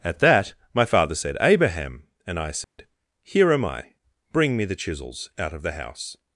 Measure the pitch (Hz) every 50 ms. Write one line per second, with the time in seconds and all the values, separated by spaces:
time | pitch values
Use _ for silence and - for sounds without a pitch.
0 | - 87 85 - 147 165 147 101 98 - - _ _ _ _ 120 117 - - 95
1 | 80 76 80 - - 71 71 - 104 156 208 175 170 110 82 80 73 67 64 69
2 | - _ _ _ _ - 87 82 78 76 76 - - _ _ - - _ _ _
3 | _ _ _ _ _ - - 190 190 170 151 139 117 80 65 60 - _ _ _
4 | _ _ _ _ _ _ - 160 156 139 123 113 104 92 95 - - 87 80 71
5 | 65 62 60 - - - _ - 90 78 76 76 76 85 76 76 64 57 - -
6 | - - - _ _ _ _